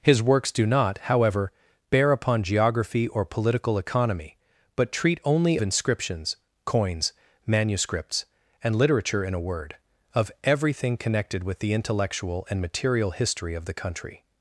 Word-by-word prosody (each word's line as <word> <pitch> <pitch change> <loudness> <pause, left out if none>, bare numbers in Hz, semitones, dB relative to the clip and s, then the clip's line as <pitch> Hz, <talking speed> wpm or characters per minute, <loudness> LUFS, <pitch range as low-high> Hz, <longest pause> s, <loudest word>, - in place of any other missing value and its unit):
His 140 -7 +6
works 135 +2 +4
do 115 - +2
not, 115 -4 +3
however, 110 -5 +2 0.4
bear 140 +1 +6
upon 125 -4 +2
geography 115 +3 +2
or 105 -4 -2
political 115 0 0
economy, 100 -6 -2 0.4
but - - +1
treat 170 0 +2
only 160 +3 +3
inscriptions, 95 -4 -1 0.3
coins, 90 -9 0 0.3
manuscripts, 110 -4 0 0.4
and 115 -1 +1
literature 125 -6 +2
in 95 - -4
a 90 - -3
word, 85 -4 -7 0.4
of 110 -3 +1
everything 140 -3 +2
connected 105 -5 -2
with 95 -1 -5
the 105 -1 -1
intellectual 100 -4 -2
and 100 -2 -2
material 100 +4 0
history 85 0 -2
of 85 0 -8
the 95 - -6
country. 85 -4 -9
110 Hz, 140 wpm, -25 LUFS, 95-125 Hz, 0.4 s, His